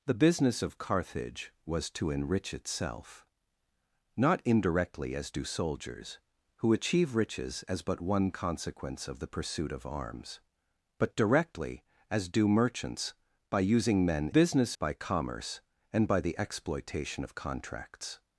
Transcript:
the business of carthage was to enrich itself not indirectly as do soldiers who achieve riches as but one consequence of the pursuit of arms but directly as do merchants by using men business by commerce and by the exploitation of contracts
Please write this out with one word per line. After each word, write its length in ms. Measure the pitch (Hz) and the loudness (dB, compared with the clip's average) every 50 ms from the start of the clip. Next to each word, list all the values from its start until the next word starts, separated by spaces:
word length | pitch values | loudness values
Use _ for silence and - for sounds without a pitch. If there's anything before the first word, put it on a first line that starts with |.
| _ | _
the 80 | - 120 | -2 2
business 480 | 101 147 165 170 - 143 127 113 - 95 | 6 6 6 6 6 2 2 2 0 -4
of 160 | 82 - _ | -6 -6 _
carthage 720 | - - 104 92 82 - - 78 60 60 62 - - - _ _ _ | -2 0 0 0 0 -2 -6 -6 -6 -6 -8 -12 -14 -16 _ _ _
was 280 | 76 80 82 76 - | -4 -4 -4 -4 -4
to 180 | _ - - 78 | _ -4 -2 0
enrich 460 | 71 69 71 71 92 95 - - - | 0 -2 0 0 -2 -2 -2 -6 -12
itself 680 | 64 _ - - - 92 71 57 58 - - - - _ _ _ _ _ _ _ _ _ _ _ _ _ _ _ _ _ _ _ | -10 _ -8 -6 -4 -4 -6 -6 -10 -14 -18 -20 -20 _ _ _ _ _ _ _ _ _ _ _ _ _ _ _ _ _ _ _
not 240 | 104 120 139 139 - _ | 2 4 4 4 2 _
indirectly 720 | 123 117 110 92 90 80 90 90 - - - 69 64 65 | 4 4 4 4 4 2 2 0 0 -4 -8 -6 -4 -4
as 160 | 71 69 - | -6 -6 -6
do 140 | - 73 67 | -6 -6 -6
soldiers 760 | - - - 90 80 71 - - 62 62 - - - - - _ _ _ _ _ _ _ | -6 -4 -4 -2 -2 -4 -6 -8 -12 -12 -12 -14 -16 -16 -18 _ _ _ _ _ _ _
who 160 | _ - 113 113 | _ 2 2 4
achieve 400 | 104 - - - 175 175 139 120 | 4 2 0 2 2 2 2 2
riches 480 | 113 107 - - - 65 65 67 - - | 0 0 0 -4 -8 -8 -8 -8 -10 -6
as 160 | - 90 85 - | -6 -6 -4 -2
but 180 | - 92 - | -4 -4 -2
one 300 | 87 87 101 98 98 95 | 0 0 2 4 2 2
consequence 760 | - - - 87 85 - - 82 - - - 69 67 - - | 0 -2 -4 -4 -4 -4 -6 -10 -8 -8 -8 -8 -8 -8 -8
of 120 | - 65 65 | -10 -8 -8
the 80 | 85 | -10
pursuit 440 | - - 82 80 - - - 80 - | -8 -6 -6 -6 -6 -4 -4 -4 -4
of 140 | - 65 - | -6 -8 -8
arms 540 | 64 71 73 64 57 - - - - - - _ _ _ _ _ _ _ _ _ _ _ | -8 -6 -6 -6 -8 -10 -12 -14 -16 -18 -18 _ _ _ _ _ _ _ _ _ _ _
but 180 | _ 113 - _ | _ -2 -2 _
directly 680 | - 113 101 127 156 170 _ - 87 76 64 62 - _ _ _ _ _ _ | 2 4 6 6 4 4 _ -6 -8 -8 -6 -8 -12 _ _ _ _ _ _
as 200 | - 110 95 87 | -2 -2 -2 0
do 180 | - 113 107 | 2 4 6
merchants 680 | 104 104 110 120 123 - - - 64 58 - - - - _ _ _ _ _ _ _ | 6 6 6 4 2 0 -4 -8 -8 -6 -6 -8 -10 -10 _ _ _ _ _ _ _
by 80 | - 101 | 0 2
using 440 | 95 98 117 117 - 120 104 95 90 | 4 4 4 4 4 4 4 4 4
men 280 | 87 80 73 76 76 | 4 2 0 -2 2
business 480 | - 156 170 170 - 139 123 - - _ | 4 4 4 4 4 2 2 2 -2 _
by 140 | 80 76 | -4 -4
commerce 680 | - _ - - 101 85 69 62 60 55 - - - - _ _ _ _ _ _ | -4 _ -4 -2 -2 -2 -2 -4 -6 -8 -10 -12 -12 -14 _ _ _ _ _ _
and 160 | - 110 110 85 | 2 2 4 4
by 100 | 101 92 | 4 2
the 180 | 76 85 - | 2 0 -2
exploitation 880 | - 101 - - - _ 90 78 69 - - - 78 73 - - - | -2 -4 -4 -6 -10 _ -4 -6 -6 -6 -6 -6 -6 -6 -6 -6 -8
of 140 | 67 - - | -8 -8 -8
contracts 840 | - - 71 67 62 - - 60 58 - - - _ - - - - _ _ _ | -8 -6 -6 -6 -6 -8 -10 -12 -12 -12 -14 -16 _ -14 -14 -14 -16 _ _ _